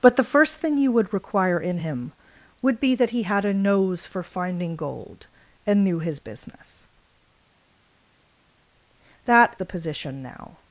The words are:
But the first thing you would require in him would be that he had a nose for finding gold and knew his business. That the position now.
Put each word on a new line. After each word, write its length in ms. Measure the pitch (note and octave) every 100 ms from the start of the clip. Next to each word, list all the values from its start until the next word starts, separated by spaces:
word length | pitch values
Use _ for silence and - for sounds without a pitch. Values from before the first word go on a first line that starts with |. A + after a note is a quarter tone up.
But 140 | B3
the 80 | B3
first 340 | A#3+ C#4+ D4+ -
thing 220 | D#4 C#4+
you 120 | C4+
would 220 | A#3 G3+
require 460 | G3 - G3+ F#3 F3
in 200 | F3+ F3
him 360 | D#3+ B2+ B2 _ _ - _ _
would 160 | C4 A#3
be 160 | C4+
that 160 | B3+ A#3
he 120 | A#3+
had 220 | F#3 G3+
a 80 | G3+
nose 540 | G3 G3 G3 F#3+ F3 -
for 160 | F#3+
finding 540 | E3+ F#3 F3+ F3+ F3 D#3+
gold 500 | D3 A#2+ - - - _ _ _ -
and 180 | G#3
knew 140 | G3 E3+
his 220 | E3 C#3+
business. 680 | - G#2+ - - - - - _ _ _ _ _ _ _ _ _ _ _ _ _ _ _ _ _ _ _ _ _ _ _ -
That 280 | A#3 A#3 -
the 100 | F3+
position 560 | F3+ E3 C#3+ D3 C3+
now. 360 | B2+ - - - _